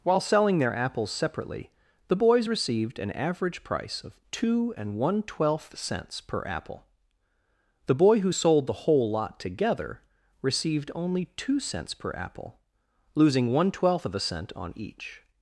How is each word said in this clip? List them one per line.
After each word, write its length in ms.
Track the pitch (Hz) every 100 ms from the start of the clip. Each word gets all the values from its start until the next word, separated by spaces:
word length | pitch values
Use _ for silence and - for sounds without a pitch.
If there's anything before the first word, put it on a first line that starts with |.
While 160 | 175 190
selling 380 | - 208 208 180
their 180 | 123
apples 360 | 117 127 - 104
separately 600 | - - - - - - _ _ _ _
the 80 |
boys 340 | 185 226 247 226
received 500 | 226 - 113 110 -
an 140 | 101
average 500 | - 147 180 180 -
price 400 | - 80 - -
of 180 | 92 - _
two 420 | - 226 233 240 151
and 200 | 104 104
one 260 | 143 208
twelfth 560 | 208 - 151 156 - -
cents 420 | - 90 - -
per 220 | - -
apple. 420 | - 80 - - _ _ _ _ _ _ _ _ _ _ -
The 80 |
boy 260 | 131 190 226
who 120 | 190
sold 360 | 165 165 151 131
the 60 |
whole 380 | 107 - 147 113
lot 300 | 110 104 -
together 640 | 95 90 220 190 64 - _ _ _ _
received 520 | 135 - 165 151 143
only 320 | 170 175 180 180 -
two 240 | - 277
cents 340 | - 82 -
per 180 | - 95
apple, 460 | - 92 - - - _ _ _ _ _
losing 380 | 151 156 131 120
one 200 | 135 190
twelfth 340 | - 180 175 110
of 100 | 98
a 40 |
cent 320 | - 80 - -
on 160 | 87 -
each. 460 | 107 - - - _ _